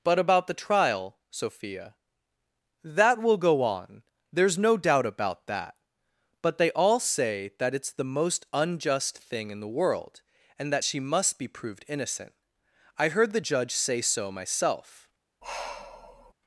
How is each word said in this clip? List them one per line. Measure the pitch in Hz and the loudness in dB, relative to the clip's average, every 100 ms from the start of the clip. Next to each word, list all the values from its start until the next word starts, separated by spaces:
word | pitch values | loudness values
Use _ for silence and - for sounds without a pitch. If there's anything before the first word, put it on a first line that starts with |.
"But | 170 175 | 4 2
about | 180 185 180 | 4 4 2
the | |
trial, | 175 - 202 156 101 95 _ _ | -10 0 2 4 0 -6 _ _
Sophia?" | - 113 - 104 92 90 _ _ _ _ _ _ _ _ _ | -6 -6 -6 -10 -10 -12 _ _ _ _ _ _ _ _ _
"That | 160 156 220 233 | -6 4 4 4
will | 226 214 | 4 4
go | 175 147 | 4 4
on. | 120 92 92 104 _ _ _ | 2 0 -6 -20 _ _ _
There's | 156 190 170 | 2 2 4
no | 214 | 2
doubt | 226 165 139 | 4 4 2
about | 117 98 101 87 | 2 -2 -4 -4
that. | - 101 90 - _ _ _ _ _ _ | -6 -6 -8 -16 _ _ _ _ _ _
But | 165 147 | -4 2
they | 165 | 0
all | - 190 240 | 4 2 4
say | - - 117 101 101 _ | 0 0 0 -2 -6 _
that | 127 | -2
it's | 135 - | -2 -6
the | - | -6
most | 131 139 175 - - | -4 0 0 -2 -4
unjust | 139 165 170 151 135 - | -2 0 -2 -2 -2 -2
thing | - _ 117 107 | -8 _ -8 -6
in | 104 | -10
the | 104 | -6
world, | 127 180 98 78 - _ _ _ _ | 0 0 0 -6 -20 _ _ _ _
and | 143 | -4
that | 143 | -2
she | - 143 | -2 -4
must | 135 165 190 - | -2 0 0 -4
be | 123 | -12
proved | - 120 98 - | -10 -12 -12 -10
innocent. | 147 117 - 101 _ _ _ _ _ _ - | -6 -6 -8 -12 _ _ _ _ _ _ -2
I | 156 | 0
heard | 175 226 | 2 2
the | 220 | 0
judge | 160 139 123 | 0 -2 0
say | - - 120 | -4 -2 0
so | - - 98 | 0 -2 -4
myself." | 95 92 - 165 107 - - _ _ _ _ - - - - - - - - - _ | -8 -6 0 0 -2 -8 -20 _ _ _ _ -12 -10 -10 -12 -16 -20 -20 -20 -20 _